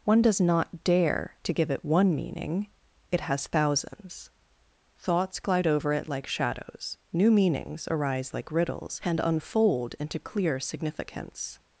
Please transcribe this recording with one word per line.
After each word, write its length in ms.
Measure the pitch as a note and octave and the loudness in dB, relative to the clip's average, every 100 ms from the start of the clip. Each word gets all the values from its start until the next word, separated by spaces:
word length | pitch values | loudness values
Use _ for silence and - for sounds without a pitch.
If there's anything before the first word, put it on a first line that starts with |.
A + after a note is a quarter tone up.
One 180 | - A3+ | 4 6
does 200 | A3+ G3 | 6 4
not 420 | F3 E3+ - - | 4 4 0 -2
dare 540 | - F3+ E3 - D#2+ _ | 2 4 4 0 -6 _
to 100 | - | -4
give 180 | E3 D#3 | 0 0
it 140 | - | -2
one 300 | D3 D#3+ G3 | 2 4 4
meaning, 540 | D3 A#2 - D3+ F3 G#3 _ _ _ _ | 2 -4 -6 -4 -4 -6 _ _ _ _
it 100 | F3 | -4
has 260 | - C#3 - | -2 -4 0
thousands. 800 | D#3+ D3+ C#3+ - - F#3 - - _ _ _ _ _ _ _ | 0 2 0 -4 -14 -16 -16 -20 _ _ _ _ _ _ _
Thoughts 420 | - F3 F#3 - | 0 0 0 -4
glide 260 | - F3+ | 0 2
over 280 | E3+ D3+ D3 | 4 2 2
it 140 | D3 - | -2 -2
like 200 | C3+ C3 | -6 -6
shadows, 720 | - B2+ A#2+ - - - - _ | -2 -2 -2 -10 -12 -14 -14 _
new 200 | E3 G#3+ | 2 6
meanings 560 | G#3+ F#3+ D3 - D#3 - | 6 4 2 -4 -10 -4
arise 440 | D#3 C#3+ C3 C3 | -2 -2 -2 -4
like 180 | A#2+ - | -8 -2
riddles 500 | D#3 E3+ - - - | -2 0 -4 -8 -6
and 160 | F3 E3 | -2 0
unfold 760 | - D#3+ - A3 A3 B2+ A#2+ - | 0 0 0 2 4 2 -4 -6
into 200 | D3+ - | -6 -6
clear 400 | - G#3 F3+ C3+ | -6 -2 -2 -2
significance. 1000 | - - D#3 - - - - - - - _ _ | -6 -4 -6 -6 -8 -8 -10 -10 -12 -14 _ _